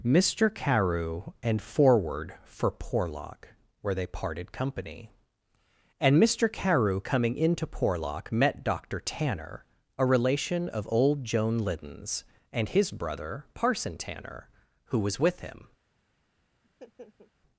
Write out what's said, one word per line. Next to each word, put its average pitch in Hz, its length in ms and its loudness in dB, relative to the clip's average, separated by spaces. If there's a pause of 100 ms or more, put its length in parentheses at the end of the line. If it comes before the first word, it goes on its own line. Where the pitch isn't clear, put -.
Mister 165 460 4
Carew 87 840 0 (100)
and 110 180 0
forward 90 720 2 (100)
for - 280 -2
Porlock, 80 800 -6 (320)
where 101 120 -2
they 90 140 -2
parted 85 440 -6
company; 110 600 -6 (880)
and 143 200 6
Mister 226 300 4
Carew 117 500 2
coming 120 380 0
into 165 300 0
Porlock, 82 640 -2
met 123 320 2
Doctor 92 360 -4
Tanner, 98 640 -6 (360)
a 135 60 2
relation 131 600 2
of 107 220 -4
old 135 340 4
Joan 113 360 2
Liddon's, 80 640 -6 (280)
and 117 180 -2
his 196 220 2
brother, 80 600 -6
Parson 220 420 -2
Tanner, - 540 -12 (360)
who - 120 -2
was 101 220 -2
with 175 220 2
him. - 260 -16 (1900)